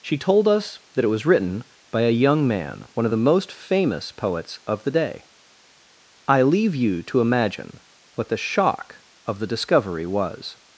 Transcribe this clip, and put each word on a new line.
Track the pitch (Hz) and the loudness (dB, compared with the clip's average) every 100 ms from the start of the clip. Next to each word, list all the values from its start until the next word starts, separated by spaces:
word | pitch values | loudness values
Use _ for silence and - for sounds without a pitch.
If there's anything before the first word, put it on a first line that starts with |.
She | - 147 | -4 -4
told | - 202 208 | 2 4 4
us | 208 196 - _ | 2 -2 -16 _
that | - | -2
it | 117 | 0
was | 110 | 0
written | 147 170 92 95 - _ _ | 2 2 2 -6 -10 _ _
by | 117 | 0
a | 117 | 2
young | 117 135 156 135 | 4 4 4 2
man, | 101 73 50 - | 0 -4 -12 -8
one | - | -2
of | 113 | 0
the | 113 | 2
most | 123 180 - | 2 2 0
famous | - - 190 175 80 - | -16 -2 0 0 -2 -8
poets | - 104 85 - - | -6 -4 -4 -8 -14
of | - 107 | -6 -4
the | 139 | -2
day. | 160 143 - - _ _ _ _ _ _ _ _ _ - | -2 -4 -8 -18 _ _ _ _ _ _ _ _ _ 0
I | 135 | 4
leave | 131 190 220 | 4 4 0
you | 143 117 87 | 0 0 0
to | - 131 | -2 0
imagine | 117 123 107 - 50 - _ _ _ | 2 2 0 -4 -14 -18 _ _ _
what | - - | -8 -4
the | 110 | -4
shock | - - 180 - - - _ _ | -2 0 0 0 -10 -20 _ _
of | - 101 | -10 -6
the | 107 | -6
discovery | 113 - 165 101 82 | -6 2 2 2 -6
was. | 85 101 90 - - - _ | -4 -4 -4 -6 -16 -18 _